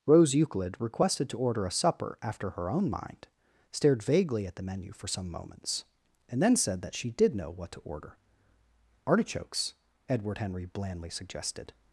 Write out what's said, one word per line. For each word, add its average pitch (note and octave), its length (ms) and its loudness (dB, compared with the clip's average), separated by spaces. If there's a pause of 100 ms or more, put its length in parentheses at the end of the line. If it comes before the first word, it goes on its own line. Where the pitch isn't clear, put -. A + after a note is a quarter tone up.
Rose D#3 280 8
Euclid, F#2+ 460 2
requested A#2 500 0
to G#2+ 100 -8
order A#2 260 0
a F2+ 60 -2
supper - 520 -2
after G#2 280 -4
her F2 180 -4
own D#3+ 200 0
mind, - 380 -8 (440)
stared C3+ 300 4
vaguely C3+ 460 2
at E2+ 80 -10
the G2+ 80 -8
menu F#2+ 300 -6
for - 140 -12
some F#2 220 -6
moments, - 560 -8 (440)
and B2 120 -2
then A#3 140 6
said F#2 260 0
that - 140 -10
she A#2+ 160 -4
did G3 240 4
know E2+ 160 -4
what F2 220 -10
to - 80 -14
order. D2+ 360 -12 (880)
"Artichokes?" - 720 0 (320)
Edward G#2 320 -2
Henry F#2 260 -4
blandly F2+ 440 -6
suggested. - 640 -10 (200)